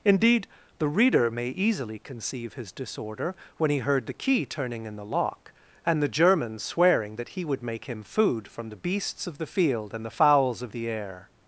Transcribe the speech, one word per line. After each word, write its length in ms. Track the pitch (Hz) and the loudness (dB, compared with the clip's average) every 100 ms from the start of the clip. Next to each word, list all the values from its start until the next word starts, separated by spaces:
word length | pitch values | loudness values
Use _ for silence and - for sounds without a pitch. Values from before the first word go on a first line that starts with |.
Indeed, 440 | 208 196 226 240 - - _ _ | 4 6 4 2 -2 -20 _ _
the 80 | 147 | -2
reader 420 | 156 254 170 117 | 2 4 4 2
may 200 | 117 123 | -2 -6
easily 500 | 151 208 180 113 110 | 0 0 0 -4 -8
conceive 540 | - 123 - 131 117 | -10 -10 -8 -6 -8
his 180 | - 107 | -8 -12
disorder, 640 | - 123 - 107 107 156 185 - _ | -10 -10 -8 -8 -6 -6 -6 -20 _
when 120 | 156 | 0
he 100 | 143 | 0
heard 280 | 117 139 113 | 2 0 -2
the 60 | |
key 320 | - - 262 | -6 0 0
turning 400 | 139 - 127 117 | 0 -4 -6 -6
in 100 | 110 | -8
the 100 | 104 | -10
lock, 480 | 104 151 120 - - _ _ _ | -4 -2 -2 -4 -20 _ _ _
and 160 | - 160 | 0 2
the 60 | 147 | 2
German 520 | 110 175 185 117 110 | 4 6 6 0 -6
swearing 560 | - - 180 143 104 107 | -6 4 4 4 0 -8
that 120 | 120 | -8
he 160 | - | -6
would 160 | 165 135 | -2 -2
make 240 | 117 113 | -2 -6
him 180 | - 113 | -6 -10
food 440 | 107 - 214 113 101 | -4 2 2 2 -6
from 220 | - 113 | -10 -10
the 60 | |
beasts 520 | 104 - 101 - - - | -6 -4 -4 -4 -8 -10
of 100 | 143 | -8
the 80 | |
field 480 | 156 - 165 117 104 | -4 2 2 2 -2
and 120 | 113 | -6
the 40 | 110 | -8
fowls 520 | - 151 143 131 117 | 4 6 6 4 -2
of 120 | 120 | -6
the 160 | 120 113 | -4 -4
air. 420 | 110 101 92 90 _ | -4 -6 -10 -16 _